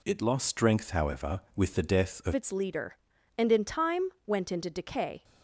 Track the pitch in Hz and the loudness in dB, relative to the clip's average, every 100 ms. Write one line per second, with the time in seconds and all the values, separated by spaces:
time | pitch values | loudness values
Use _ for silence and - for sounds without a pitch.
0 | - 101 110 131 - - 113 107 - 85 | -4 0 0 0 -2 4 4 4 2 0
1 | 73 65 71 92 _ - 92 - 80 95 | 0 -2 -4 -6 _ -2 0 0 2 2
2 | 92 - - 262 - 190 190 160 110 - | 2 -2 -4 -2 -4 -4 -4 -6 -10 -14
3 | _ _ _ - 233 220 208 - 330 349 | _ _ _ -2 4 4 4 -2 0 0
4 | 370 _ - 208 180 175 175 165 - - | -4 _ -4 -4 -2 -6 -6 -8 -8 -6
5 | 165 - _ _ | -6 -8 _ _